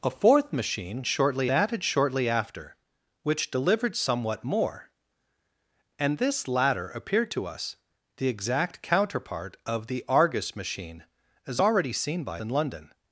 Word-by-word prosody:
A 130 - +2
fourth 260 - +6
machine 105 +6 -3
shortly 135 0 +2
added 205 - +2
shortly 135 -3 +2
after, 115 -2 -3 0.5
which 155 0 0
delivered 215 - +1
somewhat 115 -4 -1
more; - - -2 1.1
and 145 +1 0
this 275 - 0
latter 130 +1 +1
appeared 225 +3 -1
to - - -3
us 80 - -7 0.4
the 130 - -1
exact 125 - -1
counterpart 170 - -1
of 115 -1 -3
"The 125 0 -5
Argus" - - +3
machine, 85 -3 -7 0.4
as 130 +3 -1
already 195 - +4
seen 155 +5 -2
by - - -7
in 110 - -6
London. 130 - -3
130 Hz, 135 wpm, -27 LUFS, 115-175 Hz, 1.1 s, fourth